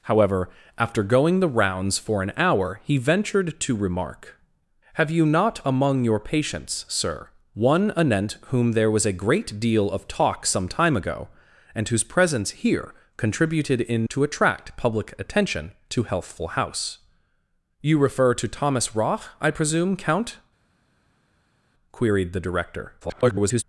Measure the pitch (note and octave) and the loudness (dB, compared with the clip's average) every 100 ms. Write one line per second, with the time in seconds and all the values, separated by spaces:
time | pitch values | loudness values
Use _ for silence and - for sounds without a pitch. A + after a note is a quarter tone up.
0 | - A2 G2+ F#2+ F2 - - - A#2 A#2 | 4 4 4 2 -2 -10 -20 -4 -2 0
1 | G2+ B2+ D#3 F#3 F3+ A2+ G2 F#2 F#2+ - | 2 4 4 2 2 2 2 2 -2 -2
2 | - G#2 F#2+ - F3+ A#2+ F#2 G2 - C#3+ | -2 -2 -2 0 2 2 0 -4 -2 0
3 | A#2+ F#3 G#3 G3+ F3 - - A2 G2 F2+ | 2 0 2 0 -2 -4 -4 0 0 -2
4 | E2+ - - - _ _ _ _ _ - | -6 -10 -20 -20 _ _ _ _ _ -4
5 | D#3 E3 D#3 D#3 A3 - C#3 C3 C#3 C3+ | 0 2 4 4 2 -2 -2 2 2 2
6 | A#2+ G#2+ - D#3+ C#3+ D#2 B1+ - - - | 2 0 0 -2 -2 -8 -8 -10 -6 -4
7 | F#2 D2 - - _ G2+ A#2+ E3 G#3 - | -4 -6 -14 -20 _ 0 2 4 2 2
8 | D#3+ G2 G#2+ - - B2+ A#2+ A2 A2 G#2+ | 2 2 0 -6 -4 0 2 4 2 2
9 | G#2+ F2+ G2 F3+ - G#2 A#2 A2 G2 G2 | 0 0 0 0 -2 -4 0 2 2 -2
10 | - - C#3+ - - G#2+ F2+ - E3+ A#2+ | -8 -2 0 0 -2 -2 -2 0 2 2
11 | E2 B1 - - _ _ _ A2+ G#2+ A#2 | -2 -8 -10 -18 _ _ _ -6 -2 -2
12 | - - F3+ C3+ G2+ - A#3+ A#2 - - | 0 2 2 2 -4 -2 0 0 -4 -18
13 | _ - A2 - D#3+ D#3+ C#3+ B2 A#2 A#2 | _ -4 -2 0 0 0 0 0 0 0
14 | A2+ - C#3+ - F#3+ - - - A#2+ A2 | 0 0 -2 2 0 0 -10 -2 -2 -2
15 | - - F#2+ B2+ G#2 - D#2+ - _ - | -6 -10 -4 0 0 -4 -8 -16 _ -4
16 | A2 F#2 - - E2 - F2+ - - - | -2 -4 -6 -10 -6 -4 -4 -6 -8 -10
17 | _ _ _ _ _ _ _ _ D3 D#3 | _ _ _ _ _ _ _ _ 0 2
18 | C#3 - B2+ A#2+ A#2 - D3 B2+ - A2 | 2 4 2 2 -4 -2 -2 0 -2 -2
19 | A#2+ A3 - - D3+ D3+ D3+ E3 F3+ F#3+ | -2 -2 -8 -4 -4 -2 -2 0 -2 -2
20 | - E3 A#3+ - _ _ _ _ _ _ | -2 -2 -2 -10 _ _ _ _ _ _
21 | _ _ _ _ _ _ _ _ _ - | _ _ _ _ _ _ _ _ _ -2
22 | A#2+ G2+ F2 F#2 F2 F2 E2+ - - _ | 2 2 0 -4 -2 -4 -4 -10 -12 _
23 | - - - G2 G2+ A#2+ | -12 0 0 2 0 0